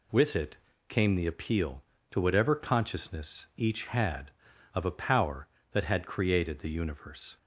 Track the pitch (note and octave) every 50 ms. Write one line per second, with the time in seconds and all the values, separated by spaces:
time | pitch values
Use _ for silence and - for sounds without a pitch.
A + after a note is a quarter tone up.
0 | _ _ - A#2 D3+ D3 - F2 D2+ - - _ _ _ _ _ _ _ - A#2
1 | G#2+ G2+ G2 F2+ E2+ E2+ E2 - - - A#2 G2+ E2+ C#2+ C2 C#2+ _ _ _ _
2 | _ _ - G2+ F2+ F2+ F2 G2+ A2+ C#3 D3+ D3+ - - C3 A#2 A2 - - G#2+
3 | - - F2+ D#2+ D2+ - - - - _ _ - A#2 A2 G#2+ - - - - B2
4 | A2 F2 C#2+ C#2 C#2 - _ _ _ - _ - - _ - F#2 E2 F#2 - -
5 | - - C3+ B2 F#2 D2+ C#2 C2+ D2 _ _ _ _ _ - G#2+ F2 D#2 G#2+ F2
6 | E2+ - - - F#2+ F2+ F2+ F2 E2+ E2 D2+ D2+ - D#2+ D#2 E2 E2+ D#2 D2+ -
7 | - - D2 - - - - _ _